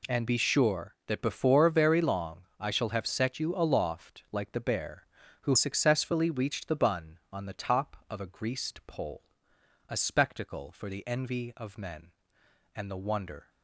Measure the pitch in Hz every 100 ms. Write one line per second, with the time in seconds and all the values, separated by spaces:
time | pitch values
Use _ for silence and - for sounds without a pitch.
0 | - 123 117 120 - 147 117 90 95 _
1 | - 107 110 - 131 135 165 160 156 160
2 | 160 95 80 85 - _ 104 - 113 113
3 | - - 131 - 156 185 165 127 87 80
4 | - - _ 104 101 127 123 104 78 87
5 | _ _ - _ - 131 143 - 156 151
6 | - 165 165 131 139 - - 151 120 90
7 | 80 80 _ 98 98 - - 127 139 -
8 | _ 101 95 - 110 131 - - - -
9 | 78 71 _ _ _ _ _ _ _ 117
10 | - - 135 - 104 80 69 - 101 98
11 | - 123 127 123 120 - 110 104 95 78
12 | 87 _ _ _ _ _ _ - 101 95
13 | 98 107 87 73 _ _